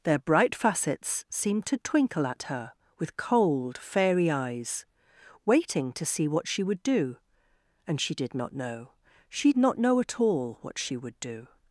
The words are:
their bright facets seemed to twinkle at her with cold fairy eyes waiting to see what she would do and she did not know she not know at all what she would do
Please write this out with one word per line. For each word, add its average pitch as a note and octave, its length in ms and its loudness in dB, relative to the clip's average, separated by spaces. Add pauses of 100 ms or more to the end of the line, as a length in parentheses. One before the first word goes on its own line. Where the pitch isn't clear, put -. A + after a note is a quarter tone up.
their D3+ 160 2
bright D#3+ 360 4
facets - 720 -2
seemed G#3 380 -2
to C#4 100 0
twinkle B3+ 480 0
at B2 180 -6
her B2 300 -8 (240)
with - 200 -6
cold C#3+ 600 2
fairy F3+ 540 2
eyes B2 540 -4 (600)
waiting F#3 480 2
to - 120 -8
see D#3 220 -2
what D3+ 200 -2
she - 160 -2
would F#3+ 180 -2
do D#3+ 360 0 (680)
and D3 160 -2
she - 140 -4
did B2+ 180 -6
not B2 200 -4
know A#2+ 400 -10 (360)
she - 280 4
not B3+ 220 4
know B3 220 4
at - 180 -6
all C#3+ 420 2
what - 160 -10
she - 200 -4
would A#2+ 240 -10
do A2+ 260 -10 (240)